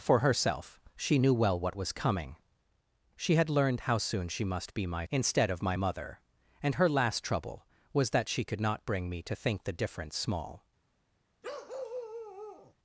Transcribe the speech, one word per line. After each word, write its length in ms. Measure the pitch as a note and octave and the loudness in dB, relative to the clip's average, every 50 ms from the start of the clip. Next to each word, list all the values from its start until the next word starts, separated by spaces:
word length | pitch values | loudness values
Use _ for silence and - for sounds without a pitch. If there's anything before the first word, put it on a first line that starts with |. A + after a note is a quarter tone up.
For 180 | - - C3 A2+ | 6 4 4 6
herself, 640 | B2 C#3+ A#2+ - - - D#2+ - - - - _ _ - _ | 6 4 4 4 2 0 0 -2 -8 -14 -20 _ _ -20 _
she 240 | - - - D3+ C3+ | -10 0 2 4 6
knew 140 | B2 C3+ C3 | 6 6 6
well 260 | A#2 A2+ G2+ F#2 F2 | 6 4 4 4 2
what 160 | E2+ F2+ F2 | 0 -2 -2
was 160 | G2 F#2 - | -2 -6 -4
coming; 460 | - - - C#3 G2+ F2+ D2+ C2 C#2 - _ _ _ _ _ _ _ _ _ _ _ _ _ _ _ | -4 0 0 0 0 0 -4 -8 -12 -18 _ _ _ _ _ _ _ _ _ _ _ _ _ _ _
she 200 | - - - E3 | -6 0 2 4
had 160 | D#3+ E3 D3+ | 4 4 4
learned 300 | D3 C#3+ C#3 C3+ B2+ A#2+ | 4 4 4 4 2 0
how 180 | - - A#2+ G#2+ | 0 0 0 0
soon 300 | - - - G2 F2 E2+ | 0 0 -2 -2 -2 -2
she 140 | - - A2 | -2 -2 -2
must 300 | F#2+ F#2 F2+ - - _ | -2 -2 -4 -6 -6 _
be 140 | A2 F#2+ | -4 -2
my 180 | F2 E2+ E2+ E2 - | -2 -2 -4 -4 -2
instead 400 | - C3 A#2+ - - - A#2 G2 | -2 0 0 2 2 2 2 2
of 100 | F#2 E2+ | 0 0
my 140 | G#2 F#2+ | 0 0
mother, 480 | F#2 F#2 G2 F#2 E2+ E2 D2 C#2+ C#2 _ _ _ _ _ _ _ _ _ | 0 2 0 0 -2 -4 -10 -12 -14 _ _ _ _ _ _ _ _ _
and 120 | - C#3+ B2 | -4 -2 2
her 140 | A#2+ F3+ E3 | 2 2 2
last 360 | D3 C#3 B2 A2+ - - - | 4 2 2 0 0 -4 -4
trouble 420 | - G#2 E2+ - - - - _ _ _ _ _ _ - | -2 -2 -2 -2 -6 -12 -12 _ _ _ _ _ _ 0
was 160 | C#3+ C3+ A2+ | 0 0 2
that 180 | - B2+ G#2+ - | 2 0 0 0
she 160 | - - A2 | -2 -4 -2
could 160 | - G#2+ G2 | -2 -2 0
not 240 | G#2+ G#2+ G#2+ - _ | 0 0 0 -2 _
bring 240 | - G#2+ F#2 F2+ F2+ | -2 -2 -2 -2 -4
me 140 | F2 E2+ | -6 -6
to 120 | - - - | -6 -6 -8
think 300 | - - B2 G#2+ F#2 _ | -2 -2 -2 -2 -2 _
the 80 | - | -6
difference 460 | F2 - A#2 - - - D#2+ D#2 - - | -4 -4 -4 -4 -4 -8 -10 -8 -8 -6
small. 480 | - - G2 E2 D2 - - - _ _ _ _ _ _ _ _ _ _ _ _ _ _ _ _ - A#4+ D5 C5 - - B4 C5+ C5 A4 A#4+ B4+ A#4 A4 A4 A#4 A4+ G#4 F#4+ G4 G#4+ G#4+ F#4 D4+ C#4+ C4 _ _ | -4 -2 -2 -2 -4 -8 -12 -16 _ _ _ _ _ _ _ _ _ _ _ _ _ _ _ _ -12 -12 -10 -10 -12 -10 -8 -8 -8 -6 -8 -8 -8 -10 -12 -12 -14 -14 -14 -14 -14 -14 -14 -18 -20 -20 _ _